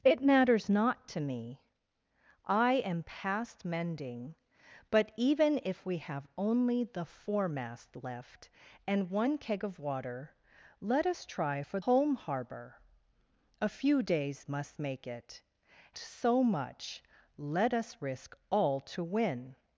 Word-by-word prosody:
'It 260 - +7
matters 255 -7 +7
not 240 +5 +3
to 175 - -6
me. 125 -3 -6 0.8
I 240 +5 +5
am 190 -10 0
past 205 +8 -4
mending; 160 -7 -5 0.6
but 215 0 +4
even 295 +4 +4
if 185 0 -5
we 180 -1 -2
have 140 -2 -8
only 240 +4 +3
the 180 -6 -7
foremast 150 - -4
left 125 -1 -11 0.4
and 195 -2 +1
one 235 +9 +2
keg 210 -8 -4
of 200 -3 -5
water, 135 -1 -6 0.5
let 255 - +2
us 360 -1 -1
try 145 -5 -2
for 195 +7 -5
home 270 +3 +5
harbour. 125 - -7 0.8
A 215 - +2
few 270 +5 +3
days 145 -7 -2
must 145 +3 -6
make 135 -3 -5
it. 120 -3 -11 0.6
So 245 +2 +2
much, 190 - -2 0.4
let 180 - +1
us 230 0 -2
risk 130 -2 -7
all 145 -10 +3
to 180 - -7
win!' 165 - -2
190 Hz, 130 wpm, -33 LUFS, 140-235 Hz, 0.8 s, It